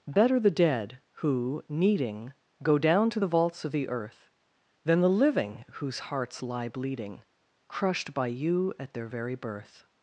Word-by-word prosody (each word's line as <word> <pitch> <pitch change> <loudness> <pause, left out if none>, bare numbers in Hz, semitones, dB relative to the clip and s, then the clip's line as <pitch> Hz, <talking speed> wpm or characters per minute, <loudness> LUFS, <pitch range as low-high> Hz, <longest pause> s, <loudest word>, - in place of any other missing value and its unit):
Better 235 - +5
the 210 -4 +5
dead, 130 - +1
who, 135 -1 -1
needing, 140 - 0 0.3
Go 150 -2 +5
down 165 +9 +5
to 220 - -2
the 200 -2 +2
vaults 170 0 +1
of 155 - -4
the 145 -3 -2
earth, 120 -4 -7 0.5
Than 165 +2 +4
the 180 +1 +6
living 190 - +2
whose 135 -4 -5
hearts 130 -3 -5
lie 125 -1 -4
bleeding, 120 -5 -7 0.5
Crushed 185 -6 -2
by 130 -3 0
you 170 +10 0
at 135 -1 -11
their 115 -2 -7
very 120 +2 -5
birth! 110 -5 -10
140 Hz, 160 wpm, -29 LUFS, 120-175 Hz, 0.5 s, the